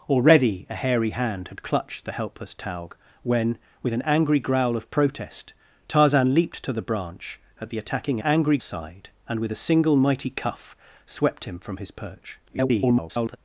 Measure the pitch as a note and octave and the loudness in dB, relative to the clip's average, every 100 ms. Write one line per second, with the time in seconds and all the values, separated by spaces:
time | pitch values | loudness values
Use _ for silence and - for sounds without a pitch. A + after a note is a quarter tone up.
0 | - C3 C3 D#3+ B2+ F#2 - G2+ C3 B2 | 2 4 8 8 6 0 -8 -6 0 0
1 | A2+ G#2 A#2+ G2 F#2 G2+ - F3 - - | 0 -2 -4 -4 -10 -12 -4 -4 -4 -12
2 | - - A2 - A2 - G2+ F2 E2+ - | -10 -8 -8 -8 -14 -10 -8 -8 -10 -16
3 | _ _ A#2+ A#2+ A2+ A#2 _ _ B2 A#2 | _ _ 0 2 2 -2 _ _ -4 -2
4 | - D3+ D3+ D3 B2+ C3 B2 A#2 - - | 0 2 4 2 2 0 2 -2 -2 0
5 | C#3+ - G#2 - - _ _ _ - D3+ | 0 0 -12 -14 -20 _ _ _ -2 4
6 | D3+ C#3 B2+ C#3 E3+ - - A2+ G2+ G#2+ | 4 4 4 2 0 -6 -6 -6 -2 -4
7 | F2 F2+ - - _ _ - A2 - B2 | -4 -10 -14 -16 _ _ -8 -8 -4 -4
8 | - A#2 C#3 D#3 D3 C#3+ - E2+ D#2+ F#2 | -2 -2 0 2 2 0 -2 -8 -10 -14
9 | - _ - A2+ A2 G#2+ - D#3+ D#3+ C#3+ | -20 _ -8 -4 -4 -4 2 2 4 4
10 | C3+ C3+ C#3+ - - - - - - - | 4 2 -4 -4 -6 -8 -20 -20 -20 -20
11 | - - C#3+ - - F2+ - F#2+ G2 - | -18 -2 -2 -2 -10 -10 -10 -10 -10 -10
12 | F#2 F2+ - - _ C3+ C3 A2 B2 A#2+ | -12 -12 -20 -20 _ -4 0 2 4 2
13 | E2 A#2+ A2+ - | 0 -4 -4 -6